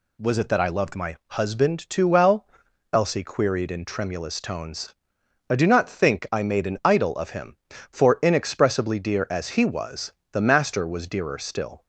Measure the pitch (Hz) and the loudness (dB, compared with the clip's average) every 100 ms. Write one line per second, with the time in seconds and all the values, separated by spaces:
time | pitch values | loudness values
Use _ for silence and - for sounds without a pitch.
0 | _ _ 110 113 104 101 87 87 98 98 | _ _ -2 0 0 0 0 -2 -4 -6
1 | 85 82 _ - 107 110 143 165 - - | -8 -10 _ -4 -4 0 0 0 -6 0
2 | 180 175 180 208 _ _ _ _ _ 113 | 4 6 6 2 _ _ _ _ _ 0
3 | 104 98 95 - 101 92 87 87 87 - | 0 -4 -6 -2 0 0 -4 -6 -8 -6
4 | 98 90 80 - - 90 80 80 - _ | -6 -6 -8 -10 -8 -8 -10 -12 -14 _
5 | _ _ _ _ _ 127 170 240 - - | _ _ _ _ _ 2 4 4 2 2
6 | 165 101 - 110 104 101 92 95 180 202 | 4 4 -2 -2 0 0 -2 -2 0 2
7 | 95 - 85 90 60 _ _ - - - | 0 -4 -6 -8 -12 _ _ -20 -20 4
8 | 131 123 170 160 - - 135 - 110 107 | 4 6 2 2 -2 2 2 4 -2 -2
9 | 101 101 - 90 - - 233 80 - - | 0 0 0 -4 -2 0 0 -2 -8 -10
10 | - _ _ 104 110 143 143 101 82 87 | -14 _ _ -2 2 2 2 -4 -4 -6
11 | 85 101 80 71 - - 64 - | -6 -6 -6 -8 -8 -8 -8 -10